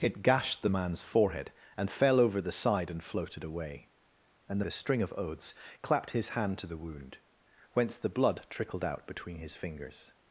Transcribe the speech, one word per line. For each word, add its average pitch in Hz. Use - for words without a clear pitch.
It 104
gashed -
the 107
man's 90
forehead 95
and 95
fell 131
over 101
the 87
side 95
and 82
floated 85
away, 78
and 101
the 95
a 87
string 127
of 90
oaths, 78
clapped -
his 113
hand 98
to 90
the 82
wound, 78
whence 117
the 104
blood 117
trickled 92
out 73
between -
his 80
fingers. 76